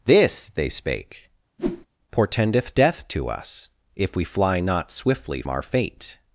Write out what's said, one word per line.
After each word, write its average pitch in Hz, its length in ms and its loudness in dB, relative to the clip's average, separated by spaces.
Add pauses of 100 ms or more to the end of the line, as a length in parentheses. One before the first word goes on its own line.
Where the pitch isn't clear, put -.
"This," 170 440 4
they 73 200 -4
spake, - 600 -6 (800)
"portendeth 110 680 0
death - 340 2
to 64 200 -4
us, - 400 -8 (260)
If 95 220 -2
we 87 80 0
fly 95 360 0
not 90 300 -2
swiftly 76 560 -2
our 67 140 -2
fate!" - 560 -4 (160)